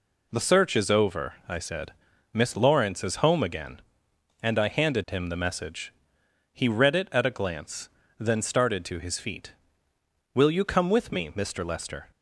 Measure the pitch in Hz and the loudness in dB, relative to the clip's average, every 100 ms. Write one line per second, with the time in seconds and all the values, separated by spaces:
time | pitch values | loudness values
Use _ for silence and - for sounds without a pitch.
0 | _ _ _ 113 - 185 185 117 101 107 | _ _ _ -4 4 4 6 0 4 4
1 | 104 80 67 - - 85 - 80 76 - | 4 0 -8 -10 -10 -8 -6 -8 -8 -16
2 | _ _ _ 107 120 - 127 151 104 90 | _ _ _ -2 0 4 4 4 0 -4
3 | 95 - 151 170 95 85 73 64 _ _ | -6 2 2 4 0 -4 -10 -14 _ _
4 | _ _ _ _ 113 110 104 - 156 120 | _ _ _ _ -2 0 0 0 0 -2
5 | - 95 87 85 87 - 80 80 - _ | -4 -6 -4 -2 -4 -4 -12 -12 -16 _
6 | _ _ _ _ _ - 127 107 139 170 | _ _ _ _ _ -2 0 2 2 2
7 | 190 127 123 - 95 78 - - - _ | 0 0 0 -2 -4 -4 -10 -14 -14 _
8 | _ _ 110 110 - 131 123 98 87 87 | _ _ -2 -2 0 2 2 0 -4 -8
9 | 87 - - 85 - _ _ _ _ _ | -8 -8 -8 -10 -14 _ _ _ _ _
10 | _ _ _ 120 151 170 202 190 180 226 | _ _ _ 4 4 4 2 2 4 0
11 | - 185 76 101 98 - 85 82 - 71 | 0 -8 -6 -6 -4 -4 -6 -6 -6 -12
12 | - _ | -14 _